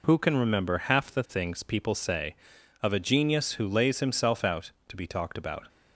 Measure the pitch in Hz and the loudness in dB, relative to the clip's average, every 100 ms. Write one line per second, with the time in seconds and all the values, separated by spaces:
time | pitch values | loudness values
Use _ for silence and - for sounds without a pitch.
0 | - 160 170 139 117 104 90 87 - 135 | 4 4 4 2 2 2 2 -2 2 2
1 | - - 123 117 107 - - 107 - 110 | 2 -6 -2 -4 -4 -6 -4 -4 -2 -2
2 | - 85 76 - - - - _ 107 101 | -2 -4 -4 -10 -20 -20 -20 _ 0 0
3 | 87 135 151 151 143 - 104 104 127 131 | 2 2 4 0 -2 -4 0 2 2 0
4 | 135 - 117 113 98 82 - _ - 95 | -2 0 0 0 -2 -2 -8 _ -16 -10
5 | 87 92 85 - 87 73 - _ _ | -6 -4 -4 -6 -8 -10 -12 _ _